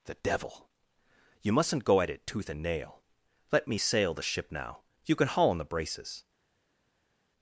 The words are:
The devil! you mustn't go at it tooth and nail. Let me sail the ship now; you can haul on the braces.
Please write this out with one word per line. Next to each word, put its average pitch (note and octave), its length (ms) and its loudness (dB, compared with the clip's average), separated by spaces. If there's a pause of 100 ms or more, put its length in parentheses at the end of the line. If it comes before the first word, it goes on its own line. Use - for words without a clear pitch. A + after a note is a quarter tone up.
The D2+ 180 -8
devil! - 460 -4 (720)
you G2+ 80 2
mustn't C#3 340 2
go G2 160 8
at E2+ 80 0
it C#2+ 160 -10
tooth - 240 -6
and D2+ 140 -8
nail. D#2+ 400 -4 (500)
Let D3 160 2
me A2+ 100 -2
sail G2 380 2
the - 80 -6
ship - 300 -6
now; B1+ 320 -10 (220)
you D#3+ 100 2
can D3 120 2
haul D#3+ 220 4
on F2+ 80 2
the D2+ 80 -4
braces. - 600 -6 (1160)